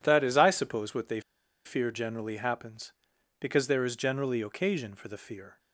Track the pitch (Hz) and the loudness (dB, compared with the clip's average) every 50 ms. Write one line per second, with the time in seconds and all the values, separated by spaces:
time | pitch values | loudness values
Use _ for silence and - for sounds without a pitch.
0 | - 151 151 151 139 127 123 143 160 190 180 - 135 - - 113 107 107 - 123 | 4 4 4 4 4 4 6 6 6 6 6 2 -4 -2 -2 -4 -4 -4 -6 -6
1 | - - 113 110 - _ _ _ _ _ _ _ _ - - 135 120 120 113 113 | -4 -4 -6 -6 -6 _ _ _ _ _ _ _ _ -6 -4 -2 -2 -2 -2 -4
2 | 117 113 113 113 107 110 107 104 117 123 120 - - 113 110 110 - - _ _ | -6 -6 -4 -6 -6 -6 -8 -4 -2 -4 -4 -4 -8 -18 -16 -16 -18 -18 _ _
3 | _ _ _ _ _ _ _ _ - 135 - 147 131 131 139 131 127 123 120 - | _ _ _ _ _ _ _ _ -8 2 2 2 4 4 2 2 2 -2 -2 -2
4 | - 131 131 135 139 131 123 117 107 104 - - 180 196 196 156 120 104 98 - | -2 -2 0 0 -2 -2 -2 -2 -2 -4 -4 -4 -2 -2 -2 -2 -4 -8 -12 -14
5 | - 101 104 - - - 113 98 92 98 - _ _ _ | -14 -14 -14 -14 -12 -14 -14 -14 -14 -18 -20 _ _ _